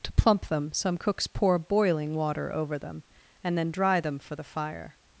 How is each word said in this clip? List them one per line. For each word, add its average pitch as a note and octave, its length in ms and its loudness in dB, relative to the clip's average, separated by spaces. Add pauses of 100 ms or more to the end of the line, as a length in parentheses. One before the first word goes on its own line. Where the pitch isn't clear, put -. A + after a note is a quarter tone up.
To - 100 -6
plump - 340 6
them, D3+ 240 -2
some F3 260 -2
cooks - 320 -2
pour F#3 320 2
boiling D#3+ 560 2
water D3+ 380 -2
over D3+ 260 -2
them, D#3 240 -10 (400)
and F3 140 0
then E3 140 0
dry F#3 300 2
them D3 180 -4
for - 180 -10
the D3+ 80 -12
fire. D#3 520 -8 (240)